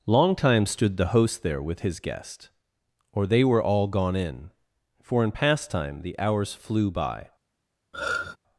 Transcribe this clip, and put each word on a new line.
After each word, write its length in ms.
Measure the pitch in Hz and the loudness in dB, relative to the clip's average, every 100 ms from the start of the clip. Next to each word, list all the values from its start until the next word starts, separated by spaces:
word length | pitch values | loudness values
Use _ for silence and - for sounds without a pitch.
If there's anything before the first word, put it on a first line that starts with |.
Long 300 | - 117 180 | 4 4 4
time 300 | 190 139 113 | 2 4 4
stood 320 | 101 - 107 92 | 2 0 0 0
the 100 | 87 | 2
host 360 | 120 113 - | 4 2 0
there 180 | 87 69 | -6 -4
with 200 | 73 85 | -4 -4
his 180 | 98 80 | -4 -6
guest 520 | - 50 - - - _ _ _ _ _ _ | -8 -10 -12 -20 -20 _ _ _ _ _ _
or 140 | 104 98 | -4 2
they 180 | 117 | 4
were 180 | 131 113 | 4 4
all 260 | - 101 101 | 2 2 2
gone 280 | 101 92 92 | 0 0 0
in, 340 | 85 64 78 _ _ _ _ _ | -4 -8 -16 _ _ _ _ _
for 220 | - 123 | -2 0
in 80 | 113 | 0
pastime 720 | - 143 151 - 90 71 71 | 0 0 0 -2 -6 -4 -8
the 160 | 87 - | -10 -4
hours 340 | 104 104 101 | -2 0 -2
flew 380 | - - 110 101 | -8 -4 0 0
by. 380 | 87 69 52 - _ _ _ _ _ _ 1077 1077 1077 1077 1077 _ | -2 -4 -6 -14 _ _ _ _ _ _ -8 -6 -4 -8 -16 _